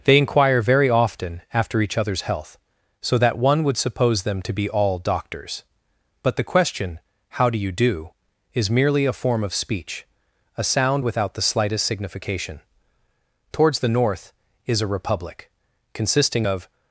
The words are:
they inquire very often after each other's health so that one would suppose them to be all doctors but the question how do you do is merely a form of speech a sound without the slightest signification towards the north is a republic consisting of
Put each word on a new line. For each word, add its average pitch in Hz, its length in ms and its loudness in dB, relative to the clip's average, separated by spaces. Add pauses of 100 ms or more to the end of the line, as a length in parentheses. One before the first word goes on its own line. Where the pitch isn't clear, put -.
they 139 140 8
inquire 135 440 4
very 131 280 4
often 107 520 0 (120)
after 117 280 0
each 104 160 -2
other's 104 240 -2
health - 360 -6 (440)
so - 160 0
that 117 200 2
one 139 260 2
would 139 140 0
suppose 120 460 0
them 98 200 -4
to 104 100 -6
be 101 160 -2
all 101 280 0
doctors - 680 -6 (600)
but 127 140 0
the 131 60 -2
question 101 560 0 (300)
how 123 220 2
do 113 80 -2
you 98 120 0
do 92 420 0 (400)
is 110 160 -2
merely 139 360 2
a 127 80 0
form 117 300 -2
of 98 100 -6
speech - 540 -8 (500)
a 117 60 -4
sound 135 420 0
without 110 300 -2
the 101 80 -8
slightest 107 440 -2
signification 98 760 -6 (880)
towards 156 280 2
the 113 140 0
north 117 380 0 (340)
is 113 140 0
a 107 80 0
republic 92 640 -4 (400)
consisting 117 560 0
of 98 240 -2 (220)